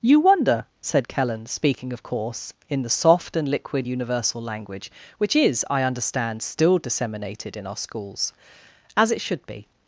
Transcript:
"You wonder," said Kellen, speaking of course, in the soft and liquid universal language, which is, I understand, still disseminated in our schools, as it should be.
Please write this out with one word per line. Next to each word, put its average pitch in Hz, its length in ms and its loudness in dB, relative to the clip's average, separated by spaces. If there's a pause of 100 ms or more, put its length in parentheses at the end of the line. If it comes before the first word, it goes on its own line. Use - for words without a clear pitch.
"You 269 160 8
wonder," 285 460 4 (160)
said - 260 0
Kellen, 117 380 -2
speaking 131 480 -2
of 120 80 -10
course, 120 520 -6 (160)
in 135 120 -2
the 120 80 -6
soft 170 460 4
and 156 120 0
liquid 135 400 -2
universal 123 560 -2
language, 107 500 -8 (260)
which 208 180 -2
is, 226 340 4
I 135 140 2
understand, 120 580 -2
still 175 380 2
disseminated 107 800 -6
in 98 100 -10
our 98 80 -8
schools, - 580 -8 (600)
as 220 160 2
it - 100 -2
should - 240 -6
be. 110 220 -14 (220)